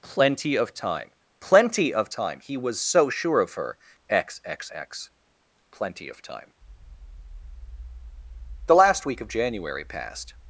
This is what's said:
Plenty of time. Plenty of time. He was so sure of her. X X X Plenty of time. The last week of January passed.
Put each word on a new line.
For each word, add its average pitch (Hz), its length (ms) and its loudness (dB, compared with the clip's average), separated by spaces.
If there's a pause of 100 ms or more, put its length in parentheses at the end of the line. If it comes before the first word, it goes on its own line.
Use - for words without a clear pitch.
Plenty 139 560 0
of 110 160 -2
time. 82 380 -4 (280)
Plenty 208 540 6
of 107 160 0
time. 80 340 -6
He 139 160 -8
was 123 240 -4
so 151 280 4
sure 156 320 2
of 90 140 0
her. 64 220 -6 (320)
X - 340 0
X - 300 -10
X - 380 -14 (600)
Plenty 90 380 -8
of 58 140 -16
time. - 320 -16 (2000)
The 165 80 8
last 190 320 8
week 131 140 -2
of 107 80 -8
January 95 560 -2
passed. - 520 -12 (140)